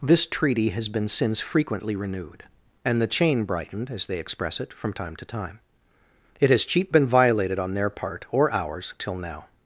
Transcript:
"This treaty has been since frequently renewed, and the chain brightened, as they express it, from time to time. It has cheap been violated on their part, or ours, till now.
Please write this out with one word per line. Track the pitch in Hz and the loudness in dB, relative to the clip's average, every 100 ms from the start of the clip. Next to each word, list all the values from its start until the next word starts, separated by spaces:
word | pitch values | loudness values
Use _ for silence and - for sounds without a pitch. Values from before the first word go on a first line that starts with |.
"This | 135 165 | 6 4
treaty | - - 151 117 110 | 4 0 0 2 0
has | 98 110 | -2 -4
been | 107 107 | -2 0
since | - 117 110 | 0 0 -2
frequently | - 160 147 104 110 | 0 0 0 -4 -4
renewed, | 101 98 95 80 - - _ _ _ | -4 -4 -6 -10 -16 -20 _ _ _
and | 123 120 | 0 2
the | 113 | 2
chain | - 170 127 | 2 2 2
brightened, | 101 87 80 101 123 | 0 -4 -4 -8 -8
as | 107 - | -6 -6
they | 90 | -6
express | 80 - 85 - | -6 -6 -4 -4
it, | 131 | -6
from | - 113 | -6 -6
time | 101 85 80 | -6 -8 -10
to | |
time. | - 117 90 110 _ _ _ _ _ _ _ _ | -10 -8 -8 -12 _ _ _ _ _ _ _ _
It | 135 | 4
has | 123 | 4
cheap | - 180 190 | 4 0 4
been | 160 | 2
violated | 131 127 127 107 95 92 | 6 6 6 4 0 -2
on | 92 | -2
their | 101 104 | 0 -2
part, | - 98 90 - | -2 -8 -8 -4
or | 127 147 | 0 2
ours, | 104 78 82 - - | 0 -4 -8 -12 -10
till | - | -8
now. | 92 87 76 - _ | -6 -8 -10 -16 _